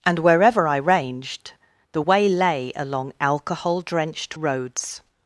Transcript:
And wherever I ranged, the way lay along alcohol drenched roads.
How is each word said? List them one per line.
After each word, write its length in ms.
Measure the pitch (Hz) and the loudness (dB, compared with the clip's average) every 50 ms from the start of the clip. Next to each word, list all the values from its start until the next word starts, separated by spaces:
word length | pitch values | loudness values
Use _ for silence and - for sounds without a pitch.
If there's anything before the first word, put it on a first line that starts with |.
| _ | _
And 160 | 180 170 165 | 0 0 4
wherever 480 | 160 175 165 170 196 233 233 208 165 | 4 4 6 6 6 4 4 4 0
I 100 | 151 143 | 2 0
ranged, 760 | 139 139 170 185 180 135 127 127 127 131 - - - _ - - _ _ _ _ _ _ _ | 0 2 2 2 2 2 -4 -8 -10 -10 -12 -14 -14 _ -20 -20 _ _ _ _ _ _ _
the 100 | - 160 | -6 -4
way 300 | 147 170 190 202 208 202 | 2 2 2 4 4 2
lay 420 | 185 175 185 180 156 135 127 127 - | 2 2 2 0 0 -2 -6 -8 -8
along 380 | 143 143 135 139 131 131 139 - _ | -8 -8 -6 -6 -6 -6 -8 -4 _
alcohol 640 | 147 143 147 143 _ - 175 - - 175 170 185 | 0 0 0 0 _ -6 -8 -4 -2 -4 -4 -4
drenched 560 | 170 - 175 165 156 156 - - - - - | -4 -4 -2 -2 -2 -4 -6 -10 -12 -12 -10
roads. 680 | 160 156 151 135 131 127 127 _ - - - - - _ _ _ _ _ | -4 -4 -2 -2 -4 -6 -8 _ -10 -10 -10 -14 -16 _ _ _ _ _